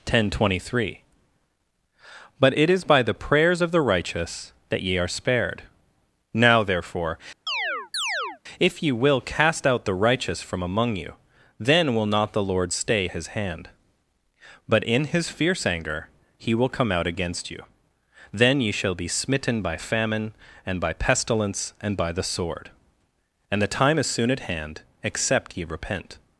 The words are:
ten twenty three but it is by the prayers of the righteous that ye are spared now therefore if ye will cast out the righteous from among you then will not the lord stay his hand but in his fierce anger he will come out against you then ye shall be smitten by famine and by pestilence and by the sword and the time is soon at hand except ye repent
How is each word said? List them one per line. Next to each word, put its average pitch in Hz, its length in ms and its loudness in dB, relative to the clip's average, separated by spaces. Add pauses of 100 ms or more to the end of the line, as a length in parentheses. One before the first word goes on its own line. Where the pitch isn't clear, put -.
ten 110 240 2
twenty 95 400 0
three 104 340 -4 (1400)
but 131 180 6
it 156 120 6
is 185 140 2
by 147 180 6
the 110 120 2
prayers 165 480 2
of 175 100 0
the 170 100 4
righteous 90 680 0 (180)
that - 120 -2
ye 92 160 0
are 90 100 0
spared 113 560 -2 (720)
now 117 300 6
therefore 85 560 -2 (1400)
if - 220 0
ye 151 100 0
will 127 300 2
cast - 460 0
out 123 180 2
the 101 80 0
righteous 104 480 0
from 92 220 -6
among 107 320 0
you 80 180 -8 (460)
then 143 340 2
will 110 140 2
not 104 260 2
the 107 80 0
lord 92 320 0
stay 98 380 -2
his - 260 -8
hand 90 360 -6 (960)
but 110 160 4
in 117 180 2
his 165 260 -2
fierce 170 380 -2
anger 80 420 -4 (300)
he 113 160 0
will 123 140 2
come 120 240 0
out 87 160 0
against 87 420 -6
you - 100 -12 (720)
then 123 280 4
ye 107 100 2
shall 98 240 -2
be 87 140 -6
smitten 127 520 -2
by 85 160 -4
famine 110 560 -2 (320)
and 92 140 -4
by 82 140 -2
pestilence - 880 -2
and 104 160 -2
by 85 160 -2
the 90 100 -2
sword - 480 -6 (800)
and 101 100 0
the 101 60 2
time 147 320 2
is 127 80 -2
soon 120 240 0
at 131 160 -4
hand 78 360 -8 (200)
except - 540 -2
ye 87 80 -6
repent 82 540 -8 (200)